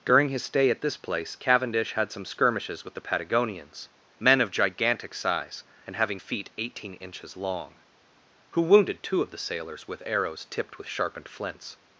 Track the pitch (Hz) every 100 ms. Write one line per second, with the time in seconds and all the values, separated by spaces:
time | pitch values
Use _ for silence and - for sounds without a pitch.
0 | - 127 143 135 - 139 135 113 151 -
1 | - 85 82 - 127 127 123 113 113 -
2 | 107 104 95 - 127 107 - 85 92 -
3 | - 90 85 117 117 92 73 - - _
4 | _ _ 120 135 107 - 98 92 113 120
5 | - - 95 85 76 - - - - 101
6 | 110 95 - 110 - - 117 - 107 92
7 | 92 - 78 92 95 92 76 82 _ _
8 | _ _ _ _ _ 170 165 208 190 92
9 | - 185 101 82 - 85 82 78 - 87
10 | - 107 90 80 - - - - - -
11 | 87 - 80 - 101 82 - - _